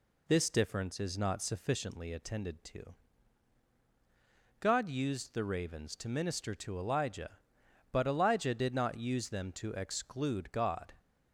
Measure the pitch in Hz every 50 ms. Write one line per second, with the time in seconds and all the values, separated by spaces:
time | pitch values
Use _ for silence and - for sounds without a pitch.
0 | _ _ _ _ _ - 156 165 - - - 120 107 - - 101 95 90 - -
1 | 101 92 87 101 104 98 92 104 - - 110 95 - - 131 - - 95 - 82
2 | 85 85 82 82 _ - 113 110 98 87 80 78 _ - - - 98 90 90 _
3 | _ _ _ _ _ _ _ _ _ _ _ _ _ _ _ _ _ _ _ _
4 | _ _ _ _ _ _ _ _ _ _ _ _ - 208 233 254 233 175 135 127
5 | 135 139 139 127 - - - 117 107 98 98 90 87 82 82 78 76 80 - _
6 | - 117 120 143 170 180 - - - 120 101 - - - 95 90 90 110 131 151
7 | 151 127 101 85 80 - - - _ _ _ _ _ _ _ _ _ _ - 127
8 | 127 139 139 151 180 214 233 202 - 135 120 117 127 127 127 131 123 117 - 113
9 | 117 123 127 127 110 - 110 98 92 92 - - - 110 98 95 95 - - -
10 | - - - 127 147 147 120 95 85 - - 113 117 104 82 - - - - -
11 | _ _ _ _ _ _